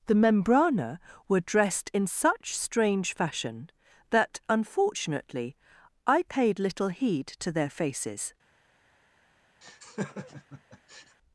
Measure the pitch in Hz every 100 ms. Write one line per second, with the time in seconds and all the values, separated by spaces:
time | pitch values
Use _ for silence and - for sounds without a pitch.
0 | - 208 220 214 185 254 339 226 117 151
1 | - - - 190 175 208 202 - - 202
2 | 196 - 311 427 - - - 233 214 196
3 | 180 - 175 - 123 113 165 _ _ _
4 | _ 226 214 - - 220 214 - 392 -
5 | - 139 - 131 120 - _ - _ _
6 | - 302 359 277 233 190 190 - 196 175
7 | 262 151 139 - 180 160 143 - 151 -
8 | - 101 - _ _ _ _ _ _ _
9 | _ _ _ _ _ _ - - - -
10 | 196 214 - 139 _ 143 _ - _ -
11 | - _ _